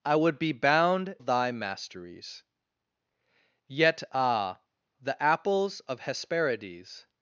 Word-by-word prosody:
I 150 +1 +2
would 155 -2 +2
be 160 -1 0
bound 170 +8 +3
thy 125 0 0
masteries 95 -5 -10 1.3
Yet, 160 +2 +4
ah, 125 -8 0 0.4
the - - -5
apples 195 +6 +1
of 130 -3 -7
Hesperides! 110 - -4
145 Hz, 100 wpm, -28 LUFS, 120-165 Hz, 1.3 s, Yet